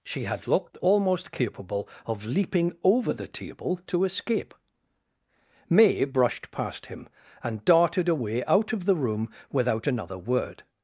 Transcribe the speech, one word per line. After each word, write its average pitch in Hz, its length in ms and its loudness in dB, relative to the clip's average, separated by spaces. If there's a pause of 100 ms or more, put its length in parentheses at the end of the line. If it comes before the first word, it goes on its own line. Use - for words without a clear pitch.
She - 200 -6
had 101 240 -6
looked 147 300 0
almost 190 540 2
capable 101 560 -4 (180)
of 107 200 -4
leaping 170 480 0 (100)
over 208 300 2
the 110 140 -6
table 143 600 -6
to 180 160 0
escape. - 500 -4 (1160)
May 165 360 6
brushed 127 460 0
past - 360 -6
him, - 200 -10 (360)
and 113 200 -6
darted 170 460 4
away 123 360 -2
out 202 280 2
of 185 120 -6
the 190 100 2
room 110 360 -2 (200)
without 117 360 0
another 98 320 -4
word. 101 460 -4 (200)